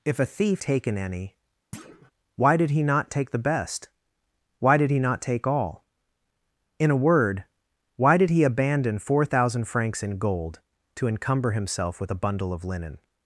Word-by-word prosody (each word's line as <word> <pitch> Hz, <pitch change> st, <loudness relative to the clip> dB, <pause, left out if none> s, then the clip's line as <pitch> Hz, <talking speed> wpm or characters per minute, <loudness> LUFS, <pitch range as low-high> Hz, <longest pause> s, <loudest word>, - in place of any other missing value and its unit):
If 150 Hz, -1 st, -2 dB
a 135 Hz, -, +3 dB
thief 195 Hz, -, -1 dB
taken 130 Hz, -6 st, -2 dB
any, 95 Hz, 0 st, -8 dB, 1.0 s
why 140 Hz, +5 st, +5 dB
did 165 Hz, -3 st, +1 dB
he 155 Hz, +1 st, +2 dB
not 145 Hz, +1 st, +1 dB
take 140 Hz, -2 st, -3 dB
the 120 Hz, -, -2 dB
best, -, -, -3 dB, 0.7 s
why 135 Hz, +4 st, +6 dB
did 145 Hz, -1 st, +3 dB
he 140 Hz, -1 st, +2 dB
not 125 Hz, -1 st, 0 dB
take 120 Hz, -1 st, -3 dB
all? 140 Hz, 0 st, -2 dB, 0.9 s
In 155 Hz, 0 st, +3 dB
a 140 Hz, -, +4 dB
word, 130 Hz, -, +3 dB, 0.5 s
why 140 Hz, +7 st, +6 dB
did 190 Hz, -2 st, +4 dB
he 165 Hz, -1 st, +5 dB
abandon 135 Hz, -3 st, +1 dB
four 140 Hz, +8 st, +1 dB
thousand 125 Hz, -3 st, +1 dB
francs 115 Hz, -1 st, -2 dB
in 100 Hz, -2 st, -5 dB
gold 85 Hz, -6 st, -4 dB, 0.4 s
to 130 Hz, -, -2 dB
encumber 125 Hz, +2 st, -1 dB
himself 95 Hz, -4 st, -4 dB
with 95 Hz, -, -7 dB
a 95 Hz, -2 st, -6 dB
bundle 95 Hz, -3 st, -3 dB
of 90 Hz, 0 st, -10 dB
linen? 85 Hz, -6 st, -8 dB
125 Hz, 170 wpm, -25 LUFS, 100-145 Hz, 1.0 s, why